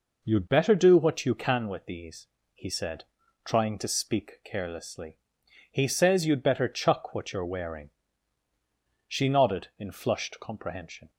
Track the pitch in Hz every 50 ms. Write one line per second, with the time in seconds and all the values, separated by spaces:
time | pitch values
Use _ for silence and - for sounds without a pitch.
0 | _ _ _ _ _ 113 110 104 92 - 135 151 165 - 214 165 180 185 180 165
1 | 151 160 147 - - 131 110 - - - 127 123 113 101 95 87 _ - 90 85
2 | 85 82 - - - _ _ _ _ _ _ _ - 95 - - 98 85 80 78
3 | - _ _ _ _ _ _ _ _ - - 113 110 107 107 - - 104 - -
4 | - _ 113 104 - - - _ _ - - 101 90 85 85 82 - - - -
5 | 85 80 - _ _ _ _ _ _ _ _ - _ _ _ - 139 127 - -
6 | 175 180 196 190 160 156 147 127 - 143 127 - 143 120 - - - 165 151 -
7 | - - - 107 - - - 98 90 87 92 90 87 82 80 78 73 71 _ _
8 | _ _ _ _ _ _ _ _ _ _ _ _ _ _ _ _ _ _ _ _
9 | _ _ - - 139 135 139 139 135 107 98 87 - - _ _ 107 98 - -
10 | - 120 107 - - - - - - - 110 - - 92 175 190 170 82 - -
11 | - - _